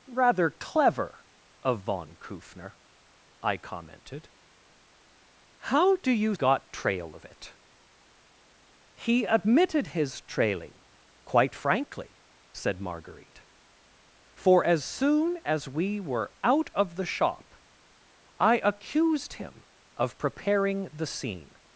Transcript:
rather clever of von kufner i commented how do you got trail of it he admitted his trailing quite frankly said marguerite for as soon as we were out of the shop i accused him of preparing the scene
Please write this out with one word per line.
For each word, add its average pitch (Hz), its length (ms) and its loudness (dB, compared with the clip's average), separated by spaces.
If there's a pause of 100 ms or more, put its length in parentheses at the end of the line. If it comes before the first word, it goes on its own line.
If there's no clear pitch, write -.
rather 240 420 2
clever 170 760 0 (360)
of 123 200 0
von 92 340 -4
kufner 92 580 -14 (720)
i 101 140 0
commented 85 720 -14 (1400)
how 359 280 4
do 262 140 0
you 220 220 2
got 135 400 2
trail 87 420 -4
of 87 100 -20
it - 280 -20 (1400)
he 240 300 0
admitted 220 640 2
his 147 340 -4
trailing 95 580 -2 (460)
quite 127 280 2
frankly - 680 -4 (300)
said 98 300 -4
marguerite 87 600 -12 (920)
for 185 300 6
as 160 200 2
soon 302 600 0
as 147 240 -2
we 196 320 -4
were 123 320 -4 (100)
out 285 300 0
of 180 220 -2
the 180 100 -4
shop - 520 -2 (840)
i 220 200 4
accused 311 760 -2
him - 320 -14 (320)
of 123 180 0
preparing 196 680 0
the 151 220 -6
scene 92 520 -10 (160)